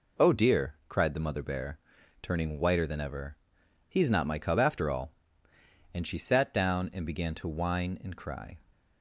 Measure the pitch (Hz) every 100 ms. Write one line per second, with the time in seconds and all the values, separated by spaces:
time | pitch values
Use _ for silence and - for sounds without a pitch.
0 | _ - 165 123 117 92 67 - _ -
1 | 80 73 78 73 71 67 69 73 _ _
2 | _ _ - 87 80 76 85 87 78 76
3 | 71 69 69 - _ _ _ _ _ 190
4 | 151 95 73 76 - 85 139 - 76 65
5 | 67 _ _ _ _ _ _ _ - 90
6 | 85 85 - 127 139 - 92 92 92 95
7 | 80 80 85 80 85 78 87 90 90 92
8 | 95 - - 67 53 85 _ _ _ _